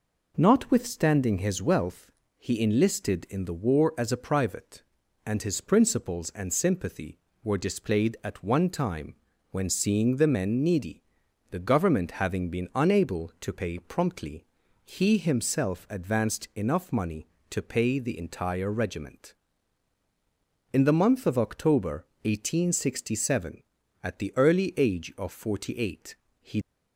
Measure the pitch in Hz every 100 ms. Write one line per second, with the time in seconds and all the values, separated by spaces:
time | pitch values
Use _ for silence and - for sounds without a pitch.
0 | _ _ _ - 175 269 - 240 - -
1 | 156 151 123 95 101 92 104 180 90 -
2 | - _ _ _ - 113 110 110 196 -
3 | - 92 - 98 87 87 110 139 160 -
4 | 117 123 - 147 113 - _ - _ _
5 | _ _ - 107 104 - - 202 220 -
6 | - 87 82 - 95 - 101 92 92 -
7 | 76 - _ _ 110 101 95 - - 107
8 | 113 113 104 - 98 135 180 180 123 80
9 | 76 - _ _ _ 95 95 - 107 104
10 | 113 131 156 113 95 120 156 165 82 -
11 | _ _ _ _ _ 92 90 139 190 117
12 | 87 - 95 92 90 90 90 127 165 202
13 | 143 90 82 _ - - 90 87 _ -
14 | 180 - 76 78 _ _ _ _ - -
15 | 190 220 160 123 - - 110 90 - 104
16 | 87 110 110 - - - 104 175 - 120
17 | 87 78 - _ _ - - 117 120 135
18 | 123 - 85 - 90 92 95 107 107 85
19 | 73 - - _ _ _ _ _ _ _
20 | _ _ _ _ _ _ _ 131 135 160
21 | 202 254 175 127 110 - 160 143 87 76
22 | - _ 107 107 - 165 175 - 139 -
23 | - 110 - 127 80 - _ _ _ _
24 | - - 98 - 143 180 190 - 131 90
25 | 82 - 92 - 113 101 - - 107 -
26 | - - _ _ - 107 - _ _